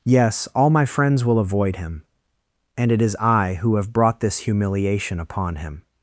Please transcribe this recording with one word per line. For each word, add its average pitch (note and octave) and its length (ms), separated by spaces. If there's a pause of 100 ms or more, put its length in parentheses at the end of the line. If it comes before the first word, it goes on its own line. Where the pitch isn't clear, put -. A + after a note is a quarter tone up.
Yes, A#2+ 520
all C#3 140
my D#3 160
friends C#3+ 380
will A#2 140
avoid G2 380
him, E2 280 (720)
and A#2+ 140
it A2+ 100
is G#2+ 180
I G#2+ 360
who G#2+ 200
have G#2 160
brought A2+ 300
this G#2 180
humiliation G2 800
upon E2+ 380
him! D2+ 260 (200)